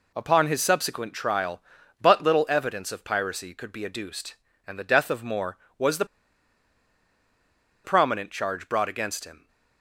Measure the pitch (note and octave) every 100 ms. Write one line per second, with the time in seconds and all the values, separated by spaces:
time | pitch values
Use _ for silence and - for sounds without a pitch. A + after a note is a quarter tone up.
0 | _ - A2+ E3 D3+ C#3+ - F3+ - B2+
1 | A2 - A#2 G2+ F#2 F2 _ - _ _
2 | E3 G3 D#3 D#3 D3+ D3 B2+ G#2 F#2 G#2+
3 | - G#2 G2 F#2 F2+ F2+ G#2+ G#2+ G2+ A2+
4 | G2 - - - _ _ - G2 F#2+ C3
5 | - B2+ A#2 G#2+ F#2 - _ _ C3+ D#3
6 | G3 _ _ _ _ _ _ _ _ _
7 | _ _ _ _ _ _ _ _ - F#3+
8 | C#3+ G#2+ G2+ - G2 F#2 - A2+ G2+ G2
9 | G#2+ - F2 D#2+ _ _ _ _